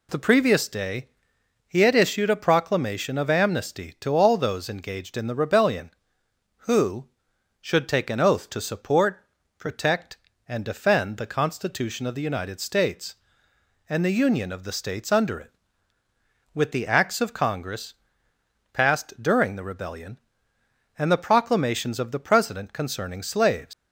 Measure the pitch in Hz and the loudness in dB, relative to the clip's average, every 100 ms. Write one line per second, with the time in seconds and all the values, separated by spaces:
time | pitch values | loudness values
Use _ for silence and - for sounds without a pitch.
0 | _ 151 - 254 254 190 - 104 95 110 | _ -4 4 4 6 2 0 -6 -6 -8
1 | - _ _ _ _ _ _ 175 214 247 | -10 _ _ _ _ _ _ 2 4 4
2 | 185 - 208 208 - 165 165 190 120 101 | 2 0 0 0 4 2 2 -2 -2 -4
3 | - 135 143 160 202 156 - - 82 - | -4 -4 0 2 2 0 -4 -12 -14 -8
4 | 139 151 208 226 120 92 90 101 95 95 | -2 4 4 4 0 -2 -6 -10 -8 -8
5 | 90 120 113 123 151 214 214 92 82 _ | -8 -6 -6 -4 2 4 4 -2 -10 _
6 | _ _ _ _ _ _ - 233 110 104 | _ _ _ _ _ _ 0 2 2 -2
7 | 135 _ _ _ _ _ - 165 139 135 | -12 _ _ _ _ _ 0 0 2 -2
8 | - 113 180 117 - 110 - 104 - 147 | -2 2 2 2 -4 -10 -8 -10 0 2
9 | 202 190 _ _ _ _ 156 - 156 175 | 2 -2 _ _ _ _ -12 -2 -2 -2
10 | - - _ _ - 117 98 - 196 190 | -6 -20 _ _ -10 -8 -6 -2 2 2
11 | 98 107 110 - 156 - 190 - 117 - | 0 -6 -6 -2 -2 -2 -10 -6 -6 -4
12 | 123 123 151 135 90 95 - 202 160 82 | -6 -4 -4 -4 -6 -10 -2 0 0 -2
13 | - - _ _ _ _ _ _ _ 156 | -14 -18 _ _ _ _ _ _ _ -2
14 | 180 202 277 165 92 92 98 - - 95 | 0 2 2 2 -2 -8 -8 -8 -6 -6
15 | - 214 202 85 - _ _ _ _ _ | 0 2 2 -4 -12 _ _ _ _ _
16 | _ _ _ _ _ 147 147 131 104 123 | _ _ _ _ _ -2 0 0 2 2
17 | 190 - 233 - 123 95 90 107 - _ | 2 -2 -4 0 -2 -2 -8 -10 -12 _
18 | _ _ _ _ _ _ _ - 131 147 | _ _ _ _ _ _ _ 2 2 2
19 | - - 120 240 127 98 95 92 90 82 | -4 -4 0 2 2 -2 -10 -8 -10 -10
20 | 85 117 _ _ _ _ _ _ _ - | -14 -18 _ _ _ _ _ _ _ -4
21 | 151 175 - 226 226 226 127 117 123 113 | 0 0 4 2 4 0 2 0 -4 -4
22 | 117 139 - 220 214 95 101 - 147 - | -6 -6 2 2 4 -8 -10 -6 -6 -6
23 | 92 92 - 202 220 87 73 - _ | -8 -8 -6 2 2 0 -8 -20 _